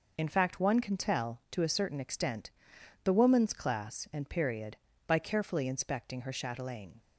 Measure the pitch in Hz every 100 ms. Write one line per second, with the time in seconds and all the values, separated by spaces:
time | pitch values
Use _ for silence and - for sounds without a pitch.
0 | _ - 156 190 180 - 190 233 240 196
1 | - 151 117 120 _ - 160 - 196 143
2 | 131 - 147 113 - _ _ - - _
3 | 190 190 247 254 220 - 139 110 107 -
4 | - 151 139 170 143 110 107 - _ _
5 | - 160 - 214 202 165 131 131 - 131
6 | - 127 123 127 127 120 127 117 95 113
7 | _